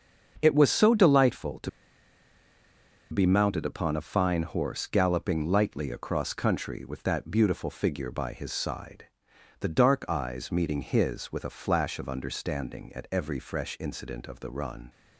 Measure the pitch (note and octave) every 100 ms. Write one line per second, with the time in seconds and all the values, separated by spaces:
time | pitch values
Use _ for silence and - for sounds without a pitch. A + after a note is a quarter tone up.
0 | _ _ _ - D#3 C#3+ C#3+ - G#3+ A#3
1 | E3+ C#3 C3 - D2+ C2 - _ _ _
2 | _ _ _ _ _ _ _ _ _ _
3 | _ D#2+ F#2 G2 G#2 E2 D2 - E2 D2+
4 | - G2 F#2 F2 D#2 F2+ C#2+ - - G2+
5 | F#2 F2 - D#2+ D#2 G2+ G#2 C#2 C#2+ A#1
6 | - D#2+ C#2+ - A2+ F#2 - A1 - D2+
7 | - - D#2 G#2 G#2 F2+ D#2 - F#2+ C#2+
8 | B1+ B1 B1+ A1+ C#2 - - B1+ - -
9 | - _ _ _ - _ F2+ D#2+ B2+ C#3
10 | - D#2+ B1 B1+ - F2 D#2+ D2 - A#2
11 | D2 A1+ - D#2 C#2 - - E2+ D2 -
12 | C#2 C2+ C2+ - - C#2+ C2+ A1 G1+ -
13 | - F#2 D#2 C#2 - D#2 C2+ - D#2+ -
14 | - A#1+ - B1+ B1 C2 C#2 A1+ A#1+ _
15 | _